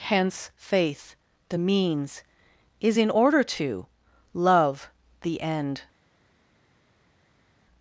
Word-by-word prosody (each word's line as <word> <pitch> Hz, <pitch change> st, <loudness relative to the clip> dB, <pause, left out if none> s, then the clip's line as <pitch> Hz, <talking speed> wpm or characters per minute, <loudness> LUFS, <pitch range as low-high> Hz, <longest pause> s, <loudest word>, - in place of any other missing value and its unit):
Hence 190 Hz, -3 st, 0 dB
Faith, 170 Hz, -8 st, -2 dB, 0.3 s
the 175 Hz, -, -3 dB
means, 175 Hz, -6 st, -1 dB, 0.6 s
is 225 Hz, +1 st, +2 dB
in 225 Hz, -1 st, +4 dB
order 260 Hz, +6 st, +5 dB
to 135 Hz, -, -5 dB, 0.5 s
Love, 170 Hz, -6 st, +3 dB, 0.3 s
the 170 Hz, -2 st, -4 dB
end. 150 Hz, -4 st, -4 dB
175 Hz, 85 wpm, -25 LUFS, 150-200 Hz, 0.6 s, order